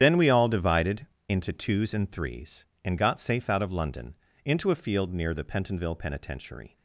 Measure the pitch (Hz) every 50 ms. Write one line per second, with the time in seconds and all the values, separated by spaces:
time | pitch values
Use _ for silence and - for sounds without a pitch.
0 | 127 147 170 175 170 143 127 120 117 117 113 98 90 92 82 82 82 92 104 107
1 | - _ _ _ _ - 101 95 - - 85 - - - 101 98 110 110 - 107
2 | 101 95 - - 80 64 60 60 62 - - - - _ _ _ - 92 90 82
3 | 104 110 - - - - 120 120 - - 104 98 104 92 92 87 80 76 64 64
4 | 58 67 - _ _ _ _ _ _ 139 151 175 - 196 170 - - 117 101 101
5 | 95 87 92 87 82 82 82 73 73 - - 101 92 - 101 87 87 82 82 -
6 | - 78 71 71 - - 69 64 - - - 58 53 - _ _